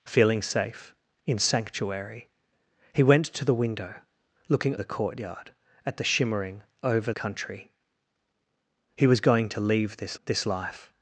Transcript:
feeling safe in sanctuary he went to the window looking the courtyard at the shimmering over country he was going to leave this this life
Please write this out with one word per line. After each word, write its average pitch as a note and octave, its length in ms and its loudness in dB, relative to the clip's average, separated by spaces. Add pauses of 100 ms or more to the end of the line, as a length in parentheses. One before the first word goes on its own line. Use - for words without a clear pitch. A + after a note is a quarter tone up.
feeling A2 360 4
safe - 540 -6 (300)
in B2+ 120 0
sanctuary G#2+ 920 -4 (640)
he C#3+ 100 4
went C#3+ 220 8
to - 200 -8
the B2+ 100 4
window A2 400 -4 (520)
looking C#3 300 0
the G2+ 80 -6
courtyard F#2+ 680 -8 (320)
at C3+ 120 -6
the - 80 -6
shimmering G#2 580 -2 (200)
over A2+ 300 0
country G2+ 640 -8 (1200)
he C#3 120 6
was B2+ 120 6
going A2+ 300 4
to G#2+ 100 -8
leave G#2+ 360 0
this - 300 -12
this - 180 -4
life F#2 460 -6 (120)